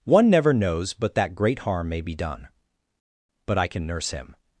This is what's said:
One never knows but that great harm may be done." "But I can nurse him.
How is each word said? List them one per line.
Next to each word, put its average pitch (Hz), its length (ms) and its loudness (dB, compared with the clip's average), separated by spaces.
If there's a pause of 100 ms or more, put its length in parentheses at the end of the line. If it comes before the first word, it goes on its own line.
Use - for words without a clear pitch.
One 208 280 6
never 151 200 6
knows 95 440 0
but 113 180 -4
that 92 220 -2
great 107 240 0
harm 87 280 -4
may 82 140 -4
be 82 140 -8
done." 78 320 -8 (960)
"But 98 140 -2
I 87 80 0
can 85 180 -8
nurse 82 240 -6
him. - 260 -12 (240)